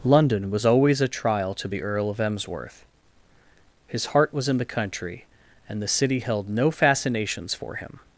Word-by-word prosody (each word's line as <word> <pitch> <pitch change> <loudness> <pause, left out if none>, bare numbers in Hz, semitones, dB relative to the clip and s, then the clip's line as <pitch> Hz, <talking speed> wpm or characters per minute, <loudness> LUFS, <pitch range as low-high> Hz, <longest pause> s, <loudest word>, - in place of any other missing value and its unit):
London 125 -8 +4
was 105 +2 -2
always 135 +5 +5
a 135 - +3
trial 105 -6 -2
to - - -7
the 100 0 -6
Earl 105 0 -2
of 100 - -7
Emsworth. 105 -2 -5 1.0
His - - -4
heart 150 +1 +3
was 140 -2 -2
in 135 - +2
the 125 - -2
country 110 -5 -6 0.4
and 105 - -7
the 105 - -6
city 135 +4 +2
held 110 -4 -4
no 125 +9 +2
fascinations 135 -8 +1
for - - -8
him. - - -11
115 Hz, 175 wpm, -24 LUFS, 105-135 Hz, 1.0 s, always